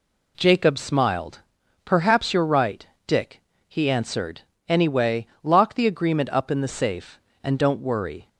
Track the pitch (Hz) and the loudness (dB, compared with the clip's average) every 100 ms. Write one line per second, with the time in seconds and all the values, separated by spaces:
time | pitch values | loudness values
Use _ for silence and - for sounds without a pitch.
0 | _ _ _ - 180 180 160 139 - 143 | _ _ _ 0 2 4 2 0 -2 0
1 | 120 90 80 - _ _ _ _ - 180 | 0 -2 -8 -16 _ _ _ _ -2 0
2 | 180 226 - 185 160 143 117 - - _ | 2 0 0 -2 2 0 0 -6 -20 _
3 | - 131 - - _ _ _ - 143 127 | -2 -2 -2 -18 _ _ _ -4 0 -2
4 | 110 117 85 87 _ _ - 170 165 131 | -2 -6 -8 -12 _ _ -2 0 2 2
5 | 117 117 110 _ 147 175 214 - 233 165 | 0 -2 -8 _ 2 2 2 0 -2 0
6 | 170 156 135 131 - 139 135 - 120 87 | -2 0 0 -2 -2 -4 -4 -4 -4 -4
7 | - - _ _ - 135 143 123 131 113 | -12 -20 _ _ -6 0 0 0 -4 -4
8 | 87 76 - | -4 -10 -16